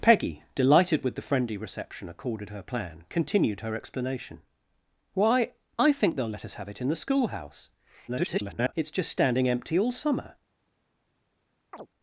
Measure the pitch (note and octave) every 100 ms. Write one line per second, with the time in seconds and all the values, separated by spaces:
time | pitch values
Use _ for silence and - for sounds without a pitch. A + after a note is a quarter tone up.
0 | - A3 F#2 D#2 _ - C3 D#3 F3+ D#3
1 | B2+ A#2+ - C3+ A#2+ G2+ G#2 - - -
2 | F#2 E2+ B2+ A2 G2+ G2+ - A#2+ F2+ D#2+
3 | - F3 D3 G3+ C3 G2+ A2+ A2 - C3
4 | B2+ C3 - D2+ _ _ _ _ _ _
5 | _ - A3 B3+ A#3 _ _ - D4 C#4
6 | F#3 C#3+ A2+ G#2+ G2+ - G2 G#2 B2+ E3+
7 | - C4+ A#3 G#2 D2 - - _ _ -
8 | - B2 F3+ - G2+ A2+ B2 - D3+ -
9 | E3 - C#3 B2 B2+ B2 - E3 A#3+ B3
10 | D4+ G3+ - - _ _ _ _ _ _
11 | _ _ _ _ _ _ _ C#4 D#3+ _